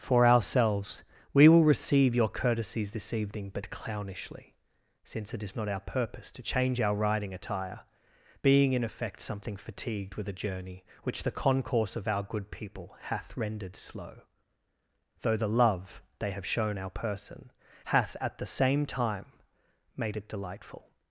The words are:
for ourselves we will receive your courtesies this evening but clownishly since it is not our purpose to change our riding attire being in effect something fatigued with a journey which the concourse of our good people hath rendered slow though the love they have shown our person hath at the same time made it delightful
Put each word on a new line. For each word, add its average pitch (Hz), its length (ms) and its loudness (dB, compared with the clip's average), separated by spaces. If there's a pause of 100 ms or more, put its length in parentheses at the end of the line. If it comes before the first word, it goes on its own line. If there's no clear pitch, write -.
for 123 240 4
ourselves 113 760 4 (280)
we 147 160 10
will 165 160 10
receive 139 520 4
your 117 120 4
courtesies 113 640 -2
this - 220 -4
evening 104 380 -4
but 101 180 -6
clownishly - 840 -8 (480)
since - 280 -6
it 110 120 -6
is 98 120 -6
not 107 140 -2
our 98 100 -2
purpose - 520 -6
to - 100 -14
change 127 400 0
our 104 140 2
riding 104 400 -2
attire 95 460 -6 (600)
being 139 300 6
in 123 140 0
effect - 360 -8
something 104 360 -4
fatigued 104 580 -6
with 101 140 -4
a 92 100 -10
journey 92 460 -6 (180)
which - 220 -4
the 123 80 -2
concourse 127 640 0
of 104 100 -6
our 101 160 0
good 101 260 -6
people 95 520 -12
hath - 360 -8
rendered 104 380 -6
slow - 460 -12 (1000)
though 113 160 0
the 104 140 -2
love 107 520 2 (180)
they 104 120 -4
have 95 160 -8
shown 107 300 -2
our 95 140 -8
person - 600 -6 (340)
hath 120 360 0
at 127 160 -6
the 127 100 -4
same 139 380 2
time 110 480 -4 (640)
made 110 180 -4
it 104 140 -8
delightful 98 600 -10 (200)